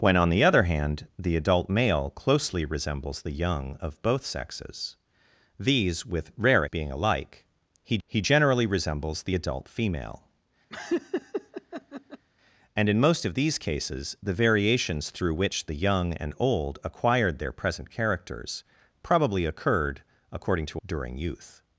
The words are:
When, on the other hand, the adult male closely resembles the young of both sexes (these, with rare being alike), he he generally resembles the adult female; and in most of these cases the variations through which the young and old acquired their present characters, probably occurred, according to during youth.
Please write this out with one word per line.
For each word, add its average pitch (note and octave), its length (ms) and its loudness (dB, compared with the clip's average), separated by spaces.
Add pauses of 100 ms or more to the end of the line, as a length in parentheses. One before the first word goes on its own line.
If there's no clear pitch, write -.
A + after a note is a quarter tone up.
When, F#2+ 160 6
on E2+ 140 6
the F#2+ 120 4
other D#3 200 6
hand, D2+ 420 0 (140)
the E2+ 160 0
adult F2 340 2
male F#2+ 400 2
closely C3 560 0
resembles D2 560 -6
the D2 180 -6
young D2 400 -2
of D#2 220 -8
both B2+ 240 -2
sexes - 720 -10 (640)
(these, G2 480 0
with E2 300 -4
rare G#2+ 280 4
being D2+ 260 -4
alike), C#2+ 540 -2 (400)
he A2 240 -2
he A2 140 0
generally C3+ 440 4
resembles D#2+ 580 -2
the F#2 120 0
adult D#2+ 340 -2
female; D#2 640 -4 (2500)
and G#2+ 140 2
in G#2 100 4
most D#3 260 4
of F2 100 -4
these C#3+ 240 0
cases C#2+ 600 -6
the G2 120 -2
variations G#2 760 2
through E2+ 240 0
which F#2+ 320 -2
the D#2 100 -6
young F2+ 380 2
and D2+ 220 -6
old E2 460 0
acquired A2 560 0
their C2+ 140 -6
present - 380 -4
characters, F#2+ 760 -4 (360)
probably A2+ 440 2
occurred, D#2 580 0 (300)
according E2 340 -2
to - 200 -8
during C2 300 -6
youth. - 460 -8 (160)